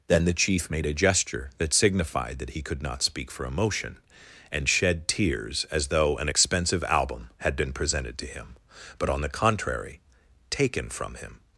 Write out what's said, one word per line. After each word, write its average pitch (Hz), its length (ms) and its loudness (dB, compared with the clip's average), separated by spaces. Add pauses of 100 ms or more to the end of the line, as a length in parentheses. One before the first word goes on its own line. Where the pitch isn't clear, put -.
Then 85 180 6
the 87 80 4
chief 90 360 0
made 78 160 -2
a 76 80 0
gesture 78 640 2
that 82 160 0
signified 82 680 2
that 69 120 -6
he 80 100 -6
could 73 200 -6
not 65 220 -4
speak - 280 -4
for - 140 -8
emotion, 92 520 -2 (540)
and 73 160 0
shed 87 400 2
tears 62 640 0
as 76 160 0
though 76 300 2
an 73 120 -2
expensive 87 580 2
album 65 440 0 (100)
had 76 160 0
been 67 180 -2
presented 65 440 -2
to - 80 -10
him, 58 300 -14 (420)
but - 120 0
on 69 120 0
the 73 80 -2
contrary, 80 720 0 (480)
taken 80 400 0
from - 260 -8
him - 240 -14 (180)